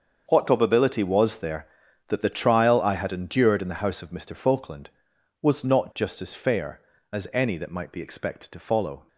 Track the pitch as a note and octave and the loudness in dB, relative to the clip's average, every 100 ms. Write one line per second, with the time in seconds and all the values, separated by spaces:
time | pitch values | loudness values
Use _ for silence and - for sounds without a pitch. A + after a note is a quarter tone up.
0 | _ _ - D#3+ - A#2+ A2+ A#2 C3 A#2+ | _ _ 2 2 4 2 4 4 2 0
1 | F#2 G2 A2 - E2 D#2 - _ _ _ | 0 2 2 0 -4 -8 -12 _ _ _
2 | _ G#2 G#2 - A#2+ A2+ A#2 A#2+ G2 F#2 | _ -2 -2 0 2 4 4 4 2 -2
3 | F#2 F#2 F2+ C3 A#2 G#2 F#2 E2+ G2+ F2+ | -4 -6 -4 2 4 2 -2 -4 -4 -4
4 | E2+ F2 - E2+ C3 C3 - D2 D2 _ | -8 -10 -10 -2 0 0 -4 -16 -16 _
5 | _ _ _ _ D3+ C#3 C3 C3 - - | _ _ _ _ 0 0 2 2 2 -4
6 | G#2 - F#2 - C3 G#2+ D2 - _ _ | -4 -4 -8 -4 -2 -2 -4 -12 _ _
7 | _ G#2 F#2 B2 B2+ E2+ E2 F2+ E2+ F2 | _ -8 -4 -2 -2 -4 -6 -8 -8 -10
8 | D2 - - - - - - A2 F2 C#2 | -8 -6 -6 -8 -12 -12 -2 0 0 -8
9 | _ | _